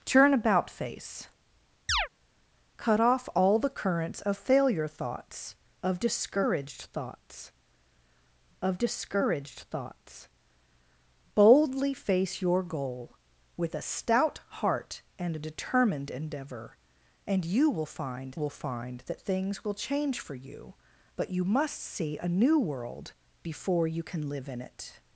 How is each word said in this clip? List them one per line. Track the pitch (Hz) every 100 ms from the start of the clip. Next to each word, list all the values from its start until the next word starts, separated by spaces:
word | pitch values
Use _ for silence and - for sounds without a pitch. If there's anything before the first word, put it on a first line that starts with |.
Turn | - 262 277
about | 269 220 185 -
face; | - 120 - - - - _ _ _ _ _ - - 622 _ _ _ _ _ _ -
cut | - 214
off | 233 254 - 180
all | 185 220
the | 269
currents | - 196 170 165 -
of | 202 196
failure | - 269 269 170 156
thoughts, | - 127 - - - - - _ _
of | 185 180
discouraged | 233 - - - 262 165 139 -
thoughts | - 151 123 - _ - - _ _ _ _ _ _ _ _ _ _ _
of | 185 180
discouraged | 233 - - 202 247 147 139 -
thoughts. | - 151 123 - - - - _ _ _ _ _ _ _ _ _ _
Boldly | - 208 277 302 262 277
face | 269 - 185 190 -
your | 180 180
goal | 180 160 135 123 120 - _ _ _ -
with | 170
a | 151
stout | - - - 233 302 - -
heart | - 202 135 - - _ -
and | 175 156
a |
determined | 156 - - 254 240 147 139
endeavor | 135 156 147 139 117 113 - _ _ _ _ -
and | 190
you | 165 208 311
will | 180 156
find | - 139 123 131
will | 147 147
find | - 143 120 123 123 -
that | -
things | - 185 190 202
will | 208
change | 202 - 285 294 247
for | -
you; | 131 131 110 120 - _ _ _
but | - 165
you | 180
must | 180 240 302 -
see | - - 156 160
a | 175
new | 175 262 320
world | 185 135 120 135 - _ _ _
before | 165 156 - 175 165
you | 160
can | 160 160 147
live | 143 135
in | 120
it. | 127 - - - _